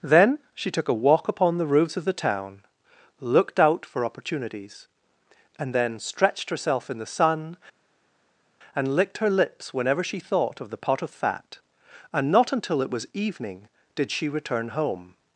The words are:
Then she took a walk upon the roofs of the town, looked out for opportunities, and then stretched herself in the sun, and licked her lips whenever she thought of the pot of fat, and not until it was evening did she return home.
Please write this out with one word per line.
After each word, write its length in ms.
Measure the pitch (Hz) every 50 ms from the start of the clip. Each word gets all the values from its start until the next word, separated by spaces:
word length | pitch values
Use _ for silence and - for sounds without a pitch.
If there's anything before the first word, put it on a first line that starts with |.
Then 380 | - 135 151 165 196 240 285 302 _ _ _
she 160 | - - 185
took 160 | - 170 -
a 80 | - 123
walk 320 | 110 120 139 151 160 -
upon 300 | - 190 - 185 175 170
the 100 | 175 170
roofs 300 | 147 139 147 170 165 -
of 80 | 185 151
the 80 | 190 185
town, 480 | - - 131 104 98 98 98 98 101 _ _ _ _ _ _ _ _ _ _ _ _
looked 400 | 135 120 123 170 190 - _ -
out 260 | 165 156 165 - -
for 180 | - _ 131 120
opportunities, 840 | 113 - - - - 175 143 123 110 110 104 98 101 - - - _ _ _ _ _ _ _ _ _ _ _ _ _ _ -
and 160 | 151 131 120
then 240 | 123 120 117 113 107
stretched 500 | - - - - 180 196 - - - -
herself 400 | 175 147 - 160 139 123 - -
in 80 | 131
the 80 | 113 110
sun, 500 | - - - 170 160 160 156 156 160 170 _ _ - _ _ _ _ _ _ _ _ _ _ _ _ _ _ _ _ _ _ - - _
and 180 | 143 135 135 139
licked 240 | 156 202 196 _
her 120 | - 220 214
lips 420 | 196 190 165 - - _ - -
whenever 320 | - 131 123 127 139 165 175
she 160 | - - 180
thought 400 | - - 202 180 131 - - -
of 100 | 131 101
the 80 | -
pot 240 | - - - 135 -
of 80 | - 147
fat, 500 | - - - 107 92 95 _ _ - - _ _ _ _ _ - - - - -
and 180 | - 156 135 139
not 220 | 170 226 247 -
until 300 | 277 233 - - 175 139
it 100 | 131 113
was 140 | 120 117 - - -
evening 560 | 190 208 214 180 - 127 104 92 92 101 - _ _ _ _ _
did 160 | - 139 -
she 160 | - - 160
return 420 | 147 143 151 - - 131 113 117 117
home. 440 | 110 151 156 131 98 90 90 90 _ _ _ _ _